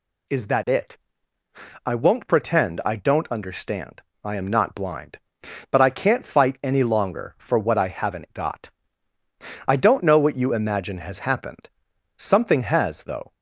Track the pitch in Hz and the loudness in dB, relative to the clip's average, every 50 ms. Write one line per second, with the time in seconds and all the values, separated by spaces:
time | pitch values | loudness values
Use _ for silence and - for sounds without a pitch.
0 | _ _ _ _ _ _ 143 127 107 101 135 117 98 - 135 - - _ - _ | _ _ _ _ _ _ -6 -6 -2 -2 -2 -2 0 0 -2 -2 -2 _ -20 _
1 | _ _ _ _ _ _ _ _ _ _ _ - - - - - _ 127 120 117 | _ _ _ _ _ _ _ _ _ _ _ -20 -20 -20 -20 -8 _ -4 -4 2
2 | 123 170 226 254 - - - 151 - - 170 165 123 87 82 87 - - 110 107 | 2 2 2 2 0 0 0 0 0 2 2 2 2 2 -2 -4 -4 -4 -4 0
3 | _ 143 139 156 165 - 120 110 95 92 90 - - - 107 95 69 - - - | _ 2 2 2 0 -2 -6 -6 -6 -8 -10 -10 -8 -6 -6 -6 -8 -12 -16 -20
4 | _ _ _ _ - 104 104 98 95 98 107 113 98 - - - 95 92 82 67 | _ _ _ _ -8 -6 -6 -4 -4 0 2 0 0 0 -4 -8 -8 -8 -8 -10
5 | 76 73 - - _ _ _ _ - - - - - _ - 131 131 135 131 - | -12 -16 -20 -20 _ _ _ _ -20 -18 -18 -18 -6 _ 4 4 4 4 2 0
6 | - 196 233 247 - - - 147 135 135 135 _ - 131 135 139 127 117 113 107 | 2 2 2 2 -2 0 2 2 2 2 0 _ -4 -2 0 2 2 2 2 0
7 | 101 95 82 65 50 - - _ - - 123 113 101 110 113 104 95 92 87 - | 0 0 -4 -8 -10 -12 -16 _ -4 0 0 2 2 2 2 2 0 -2 -2 -4
8 | 107 104 87 85 78 _ _ - 87 76 - - - - _ _ _ _ _ _ | -4 -4 -4 -8 -14 _ _ -6 -6 -6 -6 -8 -16 -20 _ _ _ _ _ _
9 | _ _ _ _ _ _ _ _ - - - - - - 135 135 139 208 262 277 | _ _ _ _ _ _ _ _ -18 -18 -18 -6 0 0 0 4 6 4 4 6
10 | 185 160 151 156 143 151 - 127 123 131 120 107 107 107 104 101 90 107 95 87 | 4 4 6 6 4 2 0 0 -2 0 0 0 0 0 -2 -2 -4 -4 -8 -8
11 | 80 87 95 - - 131 131 - - 65 65 - - - _ _ _ _ _ _ | -8 -10 -10 -6 -2 -2 -2 -2 -4 -12 -14 -14 -20 -20 _ _ _ _ _ _
12 | _ _ _ - - - 202 220 233 - 165 131 113 98 147 165 110 85 78 - | _ _ _ -12 0 2 2 2 4 2 0 0 2 0 0 0 0 -2 -4 -10
13 | - - 69 50 50 - _ _ | -10 -10 -8 -8 -10 -14 _ _